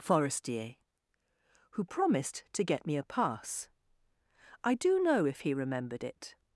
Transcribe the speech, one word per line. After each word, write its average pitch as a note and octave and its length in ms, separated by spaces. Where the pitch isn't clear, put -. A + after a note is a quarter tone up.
Forestier, B2+ 760
who G#3+ 120
promised A3 600
to G#3 100
get E3 220
me D3 120
a C#3 60
pass. - 680
I B3 120
do F#4 260
know D4 240
if C#3 160
he D3 120
remembered B2+ 500
it." - 320